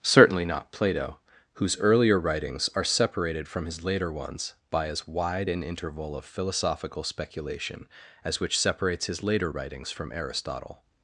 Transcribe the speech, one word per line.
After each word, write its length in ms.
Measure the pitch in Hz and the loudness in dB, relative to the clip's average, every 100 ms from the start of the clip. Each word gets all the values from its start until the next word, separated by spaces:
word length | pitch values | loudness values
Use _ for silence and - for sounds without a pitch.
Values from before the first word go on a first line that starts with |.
Certainly 420 | - 135 - 90 | 8 10 10 8
not 260 | 85 76 - | -2 -4 -8
Plato, 460 | - 101 80 67 - _ - _ | -2 0 0 -4 -10 _ -20 _
whose 240 | - 98 - | -4 -2 2
earlier 400 | 104 117 117 98 | 4 6 6 4
writings 500 | 82 78 69 69 - | 2 -2 -4 -4 -2
are 80 | 98 | -2
separated 640 | 90 - 113 - 85 80 78 | -2 2 0 0 -2 -2 -4
from 180 | - | -6
his 180 | 78 82 | -6 -4
later 280 | 87 95 87 | -2 -2 -2
ones 440 | 76 67 78 - - _ | -4 -8 -8 -10 -12 _
by 200 | 82 78 | -2 -2
as 200 | 76 - | -6 -6
wide 440 | 80 87 92 95 | -2 0 0 -2
an 140 | 87 | -2
interval 540 | 78 87 82 76 78 71 | -4 -6 -8 -6 -6 -8
of 80 | |
philosophical 760 | - - 95 - 87 78 - - | -8 -6 -4 0 -2 -2 -6 -6
speculation 840 | 80 - 76 - 73 73 - - - - - - | -8 -8 -8 -8 -8 -8 -8 -10 -16 -20 -20 -10
as 160 | 98 92 | -6 -4
which 180 | 90 - | -2 0
separates 480 | 101 90 92 87 - | 0 0 -2 -2 -4
his 160 | 85 | -2
later 280 | 101 107 87 | 0 0 0
writings 420 | 71 67 67 - | -4 -8 -10 -12
from 200 | - 73 | -10 -8
Aristotle. 680 | 71 69 - - 64 - - _ _ | -6 -6 -6 -6 -8 -10 -18 _ _